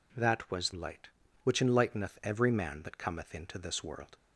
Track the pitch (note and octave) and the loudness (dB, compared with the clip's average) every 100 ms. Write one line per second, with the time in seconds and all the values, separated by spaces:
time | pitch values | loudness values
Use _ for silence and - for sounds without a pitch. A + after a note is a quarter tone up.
0 | _ - A#2 A2+ - F2+ F2+ F2+ D#2+ - | _ 2 2 2 -2 -4 -4 -4 -8 -10
1 | - _ _ _ - - B2+ B2 A#2+ G#2+ | -20 _ _ _ 0 4 6 6 4 0
2 | G2 - G#2 G#2 B2 A2+ E2 D2 D2+ - | -6 -6 -6 2 4 4 0 -6 -12 -6
3 | - E2 - E2 F2+ F#2 F2 - D#2+ C#2+ | -6 -6 -8 -12 -10 -10 -6 -6 -6 -10
4 | C#2+ - _ | -14 -20 _